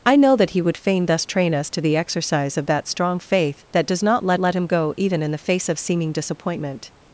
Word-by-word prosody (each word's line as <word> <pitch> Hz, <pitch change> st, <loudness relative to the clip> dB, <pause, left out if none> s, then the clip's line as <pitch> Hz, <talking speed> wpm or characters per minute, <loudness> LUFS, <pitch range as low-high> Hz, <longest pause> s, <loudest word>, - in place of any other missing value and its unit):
I 245 Hz, +3 st, +7 dB
know 275 Hz, -2 st, +7 dB
that 195 Hz, -8 st, +2 dB
He 185 Hz, -, 0 dB
would 170 Hz, -2 st, 0 dB
fain 185 Hz, -3 st, 0 dB
thus 165 Hz, -1 st, +1 dB
train 180 Hz, -4 st, +1 dB
us 145 Hz, +1 st, -2 dB
to -, -, -4 dB
the 155 Hz, -1 st, +1 dB
exercise 160 Hz, -3 st, -1 dB
of 155 Hz, -3 st, -3 dB
that 150 Hz, -2 st, -1 dB
strong 180 Hz, 0 st, -1 dB
faith 160 Hz, -7 st, -1 dB
that 170 Hz, -3 st, +2 dB
does 185 Hz, -1 st, -1 dB
not 220 Hz, +1 st, +2 dB
let 180 Hz, -1 st, +2 dB
let 180 Hz, -1 st, +1 dB
Him 180 Hz, -1 st, -1 dB
go 165 Hz, -3 st, 0 dB
even 190 Hz, -4 st, 0 dB
in 150 Hz, 0 st, -3 dB
the 155 Hz, -, -4 dB
face 185 Hz, +4 st, -1 dB
of 170 Hz, -3 st, -1 dB
seeming 170 Hz, -3 st, -2 dB
disappointment. 155 Hz, -2 st, -6 dB
170 Hz, 250 wpm, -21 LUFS, 155-185 Hz, -, I